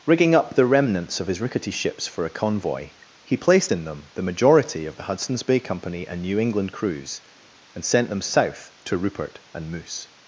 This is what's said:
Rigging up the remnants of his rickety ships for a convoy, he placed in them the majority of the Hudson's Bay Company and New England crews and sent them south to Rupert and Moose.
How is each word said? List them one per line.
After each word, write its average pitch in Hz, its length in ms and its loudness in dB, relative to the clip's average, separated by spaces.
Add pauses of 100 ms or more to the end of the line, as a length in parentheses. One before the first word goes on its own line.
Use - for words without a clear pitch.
Rigging 165 260 6
up 156 220 2
the 131 100 6
remnants 120 540 2
of 87 80 -2
his 90 120 -2
rickety 113 300 -4
ships - 380 -4
for - 180 -6
a 80 40 -6
convoy, 80 640 -4 (280)
he - 160 -2
placed 185 340 4
in 87 140 0
them 76 320 -12
the 95 80 -4
majority 92 640 4
of 78 100 -8
the - 80 -16
Hudson's 107 400 -4
Bay 131 160 2
Company 90 480 -6
and 87 140 -8
New 95 180 -2
England 104 340 0
crews 76 520 -6 (520)
and 90 80 -12
sent 120 280 2
them 101 100 -2
south - 520 0 (120)
to 95 140 -2
Rupert 87 420 -4 (140)
and 80 160 -10
Moose. - 400 -12 (180)